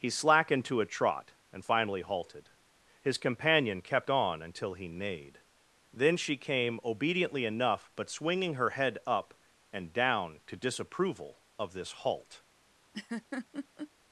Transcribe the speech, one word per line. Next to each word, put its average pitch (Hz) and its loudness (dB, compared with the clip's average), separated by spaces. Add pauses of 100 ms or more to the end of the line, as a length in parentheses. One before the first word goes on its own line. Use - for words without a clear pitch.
He 123 0
slackened 151 4
to 120 2
a 104 2
trot 92 0 (200)
and 95 -12
finally 107 2
halted. 87 -6 (540)
His 131 0
companion 131 2
kept 131 0
on 95 2
until 90 -6
he 90 -10
neighed. 82 -8 (520)
Then 151 4
she 156 -2
came 120 0
obediently 143 0
enough 110 0
but 104 -6
swinging 175 -2
her 123 2
head 127 -2
up 107 0 (380)
and 87 -8
down 107 0
to - -12
disapproval 120 -4 (120)
of 95 -4
this 90 -8
halt. - -6 (1700)